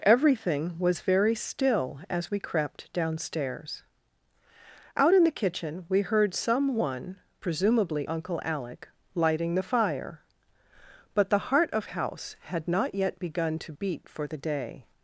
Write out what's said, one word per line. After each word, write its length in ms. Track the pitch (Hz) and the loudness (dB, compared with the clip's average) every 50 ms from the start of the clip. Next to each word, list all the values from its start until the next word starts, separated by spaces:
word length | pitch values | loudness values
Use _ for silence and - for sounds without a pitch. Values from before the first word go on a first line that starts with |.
| - | 6
Everything 720 | 196 226 254 285 302 262 - - 185 151 139 156 180 165 165 | 6 6 6 6 4 4 4 0 -2 0 0 -2 -4 -4 0
was 220 | 180 175 175 - | 0 0 0 0
very 340 | - - 185 190 202 220 233 | 0 2 2 4 4 2 0
still 640 | 220 - - - - 269 269 240 170 131 131 143 135 156 _ | -2 -6 -12 -4 -2 0 2 2 2 0 -4 -6 -12 -8 _
as 220 | - 175 170 - | -4 -4 -2 -2
we 80 | 202 202 | -4 -6
crept 520 | - - - 160 151 143 _ - - - - | -4 -2 -2 -2 -2 -2 _ -14 -20 -6 -4
downstairs. 880 | 175 165 165 160 160 - - - 160 143 131 123 - - - - - _ _ _ _ _ _ _ _ _ _ _ _ _ _ _ - - - - - - - _ | -2 -2 -2 -4 -6 -8 -6 -4 -4 -4 -4 -6 -8 -10 -12 -14 -14 _ _ _ _ _ _ _ _ _ _ _ _ _ _ _ -20 -20 -20 -20 -20 -20 -10 _
Out 180 | - 262 330 381 | 4 6 6 8
in 100 | 381 339 | 8 6
the 80 | 330 | 6
kitchen 540 | - - 214 180 165 - - 151 156 185 170 - | 4 0 -2 -2 -2 -2 -6 -6 -6 -8 -4 0
we 120 | 190 196 | 0 0
heard 320 | 196 - 220 214 214 196 - | 2 2 2 2 2 2 0
some 420 | - - - 233 277 285 277 254 | -4 -2 0 0 2 2 0 0
one, 420 | 220 180 139 127 123 131 - 190 - _ _ _ _ | 0 0 -2 -2 -4 -6 -10 -12 -14 _ _ _ _
presumably 680 | - 180 160 156 185 214 240 233 202 170 160 147 143 | -4 -4 -2 2 2 4 4 4 2 0 -2 -4 -2
Uncle 340 | - 165 160 160 - 175 - - | -2 -4 -4 -4 -4 -4 -4 -2
Alec, 440 | - 160 147 123 120 127 _ - - _ _ _ _ _ | -4 -4 -4 -4 -8 -10 _ -16 -20 _ _ _ _ _
lighting 400 | 175 165 160 160 156 170 170 170 | 2 2 2 2 2 0 0 0
the 80 | 185 | 0
fire; 580 | 185 - - 240 220 180 151 131 - - 165 - _ _ _ _ _ _ _ _ _ _ _ - - - - - - _ _ | 0 0 2 2 2 2 0 -2 -6 -8 -12 -14 _ _ _ _ _ _ _ _ _ _ _ -20 -20 -20 -20 -20 -20 _ _
but 160 | 208 196 - | 0 2 4
the 80 | 208 202 | 2 0
heart 320 | - - 262 302 - - | 2 2 2 2 2 2
of 140 | - 220 - | 0 -4 -4
house 500 | - - 185 143 - - 156 - - - _ - | -4 -6 -4 -4 -4 -4 -8 -12 -14 -16 _ -10
had 200 | - 175 165 160 | -6 -4 -4 -2
not 280 | - 170 185 247 - - | 0 0 0 0 0 -2
yet 240 | 202 190 185 - _ | -2 -2 -2 -2 _
begun 400 | 185 170 - 175 165 160 160 156 | -8 -6 -2 -2 -2 -2 -2 -4
to 120 | - - | -6 -10
beat 360 | 151 - 202 196 170 - _ - | -8 -6 -4 -4 -4 -6 _ -14
for 180 | - - 147 | -8 -8 -6
the 100 | 143 - | -6 -6
day. 500 | 143 - 160 151 143 127 113 107 127 120 _ _ _ | -6 -4 -4 -2 -2 -4 -6 -10 -14 -18 _ _ _